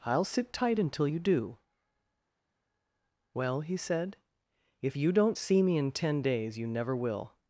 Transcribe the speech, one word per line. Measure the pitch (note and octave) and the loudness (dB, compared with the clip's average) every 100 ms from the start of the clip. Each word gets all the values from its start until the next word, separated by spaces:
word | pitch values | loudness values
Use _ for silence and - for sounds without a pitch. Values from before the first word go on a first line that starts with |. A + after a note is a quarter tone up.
"I'll | B2 C3 | 0 0
sit | G3 - A#3+ | 2 -2 -4
tight | - B3 A3 | -2 0 2
until | E3 - | 0 0
you | D3 D#3+ | 0 0
do." | F3+ D#3+ G2+ G#2+ _ _ _ _ _ _ _ _ _ _ _ _ _ _ _ _ _ | 2 2 0 -10 _ _ _ _ _ _ _ _ _ _ _ _ _ _ _ _ _
"Well," | B2 B2+ C3+ | -4 -2 -2
he | D#3 F#3 | -4 -6
said, | - E3 F#3 - _ _ _ _ _ _ | -2 -2 -2 -8 _ _ _ _ _ _
"if | C3 C#3 | -6 0
you | D3+ | 2
don't | F#3 G#3+ G3 | 4 2 0
see | - F#3+ | 2 4
me | F#3 E3 | 4 2
in | C#3 | 0
ten | - D#3+ D3 | 0 0 2
days | C3+ A#2+ A2 A2 | 2 0 -2 -4
you | A#2 | -4
never | A2+ A#2+ B2+ | -2 -2 -2
will." | A#2+ G2+ A2+ _ | -2 -4 -8 _